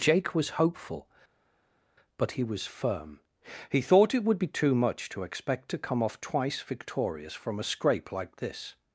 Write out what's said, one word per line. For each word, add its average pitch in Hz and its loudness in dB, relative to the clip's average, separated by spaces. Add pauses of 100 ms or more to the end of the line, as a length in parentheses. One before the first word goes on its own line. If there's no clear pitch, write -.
"Jake 175 4
was 156 -2
hopeful, 165 0 (1080)
but - 0
he 127 -2
was 110 -4
firm. 78 -4 (480)
He 143 2
thought 208 8
it 226 2
would 214 4
be 180 2
too 143 2
much 120 0
to 98 -6
expect - -4
to 170 -4
come 123 -2
off - -4
twice 139 -2
victorious 85 -6
from 104 -6
a 104 -4
scrape - 0
like 95 -8
this. - -10 (180)